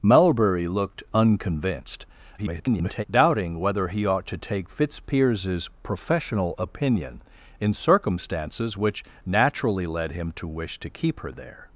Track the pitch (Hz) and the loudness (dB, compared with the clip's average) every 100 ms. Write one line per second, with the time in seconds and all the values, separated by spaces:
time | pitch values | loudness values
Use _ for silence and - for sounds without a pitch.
0 | 101 131 180 117 104 90 85 98 98 - | 8 8 6 4 2 2 0 -2 -4 -8
1 | - 110 113 104 95 78 92 80 - - | -2 2 4 4 0 -2 -2 -6 -10 -18
2 | - - - - 104 82 - 101 87 - | -20 -20 -20 -8 -8 -4 -2 0 -2 -4
3 | 104 120 156 127 87 82 95 101 90 101 | 0 4 4 4 -2 -2 0 0 -2 0
4 | 104 95 - 95 - 101 90 - 151 - | 0 0 -2 -10 -4 -4 -6 -2 -4 -4
5 | - 139 131 107 95 90 - - - - | -2 2 2 2 -2 -4 -6 -14 -8 -8
6 | - 165 - 110 87 - 101 - 143 107 | -2 -2 0 -2 -2 -4 -8 -2 0 0
7 | 65 62 - - - - 107 104 - 190 | -2 -14 -20 -20 -20 -4 -2 0 4 4
8 | - 90 - 85 85 - 117 98 104 - | 4 -2 -4 -6 -6 -6 -6 0 -2 -2
9 | - - - 101 131 - 120 95 85 85 | -16 -12 0 4 4 2 -2 0 -2 -4
10 | 80 85 85 - 85 80 82 - - - | -4 -4 -6 -6 -8 -8 -8 -10 -12 -4
11 | 165 - - 120 131 - - | -4 -2 -10 -10 -16 -18 -20